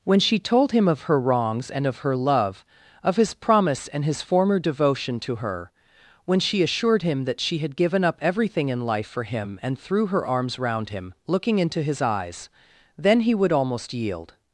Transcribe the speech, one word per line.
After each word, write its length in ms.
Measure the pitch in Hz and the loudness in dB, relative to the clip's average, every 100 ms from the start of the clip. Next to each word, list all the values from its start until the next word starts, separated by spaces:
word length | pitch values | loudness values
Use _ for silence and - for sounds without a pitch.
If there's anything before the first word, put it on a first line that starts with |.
When 160 | - 196 | 4 2
she 200 | - 214 | 4 0
told 320 | - 240 277 | 2 2 4
him 160 | 226 190 | 2 2
of 160 | 151 | 0
her 160 | - 147 | 0 2
wrongs 500 | 127 123 113 113 127 | 2 0 0 -4 -6
and 160 | 139 | -4
of 140 | 139 120 | -4 -2
her 160 | 143 | -4
love; 500 | 131 131 135 101 95 _ _ _ _ | -2 2 2 0 -4 _ _ _ _
of 140 | 175 185 | -2 2
his 180 | 220 | 0
promise 520 | - - 214 180 131 - | 0 2 4 4 0 -4
and 160 | 147 | -4
his 200 | 147 143 | -2 -2
former 360 | - 180 190 196 | 0 2 4 2
devotion 600 | 160 139 147 135 - 120 | 0 2 2 2 -4 -6
to 180 | - 113 | -4 -6
her; 360 | 110 92 87 _ _ _ _ _ | -6 -6 -10 _ _ _ _ _
when 160 | - 185 | 0 0
she 220 | - 202 | 2 0
assured 400 | 160 - 233 220 | 0 2 2 2
him 240 | 165 135 127 | 2 -2 -2
that 140 | 120 | -4
she 180 | - 165 | -4 -4
had 180 | 151 135 | -4 0
given 260 | 175 190 | 0 2
up 160 | 180 - | 0 2
everything 480 | 160 185 220 - 139 | -2 0 -2 0 -2
in 160 | 123 117 | -2 0
life 220 | 107 110 | -2 -2
for 160 | - | -8
him, 360 | 107 113 101 98 | -6 -6 -6 -8
and 160 | 123 131 | -6 -6
threw 280 | - 196 214 | -2 -2 0
her 200 | 185 - | -2 0
arms 320 | 127 127 123 | -2 -2 -4
round 300 | 127 113 107 | -4 -4 -6
him, 260 | 101 92 - - | -8 -10 -14 -4
looking 300 | 185 240 208 | -2 0 0
into 240 | 170 170 | 0 0
his 180 | 147 143 | -4 -2
eyes; 480 | 123 104 90 - - _ _ _ _ - | 0 -2 -4 -12 -18 _ _ _ _ -2
then 260 | 180 233 | 2 4
he 120 | 226 | 4
would 180 | 220 190 | 2 2
almost 400 | 151 131 120 - | 2 0 -4 -6
yield. 440 | 123 110 87 82 _ _ | -6 -4 -6 -10 _ _